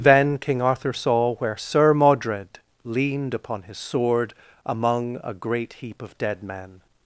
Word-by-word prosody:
Then 140 0 +7
King 130 -3 -2
Arthur 130 +1 +1
saw 120 +1 +1
where 110 - -3
Sir 150 +6 +4
Modred 115 -10 +3 0.3
leaned 130 +2 -2
upon 110 -3 -7
his - - -16
sword 120 -2 -1 0.3
among 120 +1 -1
a 120 - -8
great 115 +4 -4
heap 115 -5 -14
of - - -14
dead 105 -1 -4
men. 95 -2 -13
120 Hz, 155 wpm, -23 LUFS, 110-135 Hz, 0.3 s, Then